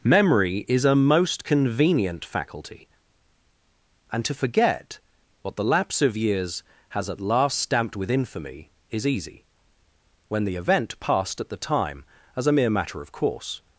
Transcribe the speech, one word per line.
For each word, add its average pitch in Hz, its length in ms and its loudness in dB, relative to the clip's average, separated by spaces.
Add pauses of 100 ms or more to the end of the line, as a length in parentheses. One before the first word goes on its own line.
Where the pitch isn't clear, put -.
Memory 113 640 4
is 127 160 2
a 139 120 4
most 147 480 2
convenient 131 800 0
faculty; - 640 -10 (1200)
and 113 140 -2
to - 80 -4
forget 135 680 0 (440)
what 98 160 -8
the 101 60 -2
lapse 160 360 0
of 120 160 2
years 98 480 -2 (260)
has 98 200 -4
at 90 100 -8
last 120 400 0
stamped 117 380 -2
with 95 120 -4
infamy 80 600 -4 (200)
is 110 160 -4
easy, 117 380 -4 (880)
when 107 160 0
the 92 100 -2
event 117 440 0
passed 101 420 -2
at - 80 -8
the 101 80 -8
time 80 480 -4 (280)
as 127 140 -2
a 147 40 4
mere 131 180 4
matter 92 320 -2
of - 100 -16
course. - 480 -6 (200)